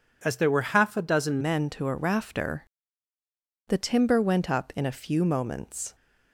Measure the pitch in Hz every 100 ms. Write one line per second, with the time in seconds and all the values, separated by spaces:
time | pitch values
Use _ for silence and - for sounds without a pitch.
0 | _ _ 156 - 156 143 127 208 208 214
1 | 165 156 147 139 147 160 147 - 135 131
2 | 160 214 - - - 151 - _ _ _
3 | _ _ _ _ _ _ _ 190 - 240
4 | 240 233 196 185 175 131 - - 139 -
5 | - 156 175 139 120 67 60 - - -
6 | _ _ _